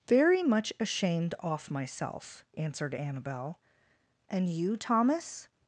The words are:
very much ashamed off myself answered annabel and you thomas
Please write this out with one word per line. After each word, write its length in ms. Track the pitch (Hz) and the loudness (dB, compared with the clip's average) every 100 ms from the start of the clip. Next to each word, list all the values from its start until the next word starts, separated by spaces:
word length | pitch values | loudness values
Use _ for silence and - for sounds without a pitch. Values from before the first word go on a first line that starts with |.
| - | 6
very 360 | 247 320 370 | 6 8 6
much 300 | 339 214 220 - | 4 2 0 -6
ashamed 560 | 202 - 185 170 170 - | -4 0 0 2 -2 -4
off 300 | 170 151 - | -4 -4 -4
myself 760 | 139 131 - 143 - - - _ - | -6 -6 -6 -8 -8 -14 -20 _ -6
answered 380 | 156 - 147 | -6 -6 -6
annabel 680 | - 147 135 135 131 135 175 _ _ _ _ _ _ _ | -6 -6 -6 -8 -8 -8 -12 _ _ _ _ _ _ _
and 200 | 190 180 | -2 -2
you 280 | 165 175 220 | 0 -2 -2
thomas 720 | - 233 240 330 - - - _ | 2 4 4 2 -4 -16 -18 _